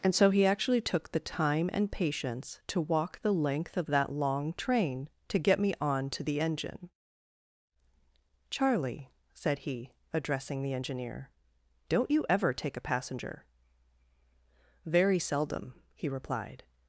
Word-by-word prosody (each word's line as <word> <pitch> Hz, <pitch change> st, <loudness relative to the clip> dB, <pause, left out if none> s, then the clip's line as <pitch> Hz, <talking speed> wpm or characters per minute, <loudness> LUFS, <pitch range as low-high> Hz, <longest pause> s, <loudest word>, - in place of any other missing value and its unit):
And 190 Hz, -2 st, +5 dB
so 195 Hz, 0 st, +9 dB
he 195 Hz, 0 st, +6 dB
actually 205 Hz, +6 st, +4 dB
took 175 Hz, -6 st, -1 dB
the 160 Hz, -, +1 dB
time 155 Hz, +2 st, +1 dB
and 205 Hz, 0 st, 0 dB
patience 145 Hz, -, -3 dB
to 180 Hz, -, 0 dB
walk 160 Hz, +1 st, -1 dB
the 210 Hz, -2 st, +3 dB
length 150 Hz, 0 st, -1 dB
of 175 Hz, -, 0 dB
that 140 Hz, -1 st, +3 dB
long 140 Hz, +2 st, -1 dB
train 165 Hz, -, 0 dB, 0.2 s
to 195 Hz, -, +2 dB
get 190 Hz, +4 st, +5 dB
me 200 Hz, -1 st, +2 dB
on 135 Hz, -2 st, 0 dB
to -, -, -4 dB
the 150 Hz, 0 st, -1 dB
engine. 160 Hz, +2 st, -3 dB, 1.6 s
"Charlie," 145 Hz, -, 0 dB, 0.2 s
said 145 Hz, -3 st, -1 dB
he, 130 Hz, -3 st, -7 dB, 0.2 s
addressing 140 Hz, -3 st, -2 dB
the 135 Hz, -1 st, -2 dB
engineer, 130 Hz, 0 st, -6 dB, 0.6 s
"don't 255 Hz, -, +2 dB
you 310 Hz, +1 st, +4 dB
ever 180 Hz, -8 st, +4 dB
take 130 Hz, +2 st, -5 dB
a -, -, -10 dB
passenger?" 125 Hz, -2 st, -4 dB, 1.4 s
"Very 180 Hz, +3 st, +5 dB
seldom," 145 Hz, -4 st, -2 dB, 0.2 s
he 150 Hz, -, -4 dB
replied. 135 Hz, -2 st, -5 dB
150 Hz, 140 wpm, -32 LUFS, 135-185 Hz, 1.6 s, so